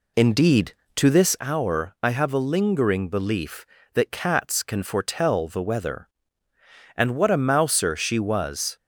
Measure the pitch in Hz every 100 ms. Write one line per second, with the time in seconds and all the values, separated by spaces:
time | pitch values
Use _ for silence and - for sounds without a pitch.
0 | _ - 117 110 170 123 87 _ _ -
1 | 139 156 190 - 131 156 110 80 85 _
2 | 120 120 147 135 131 170 208 175 113 95
3 | 92 101 98 110 73 - - _ _ -
4 | - - 175 165 - - - 104 92 101
5 | - - 165 98 80 92 92 113 85 65
6 | - _ _ _ _ _ _ - - -
7 | 120 127 208 170 131 143 156 - 90 78
8 | - 113 101 104 73 71 - -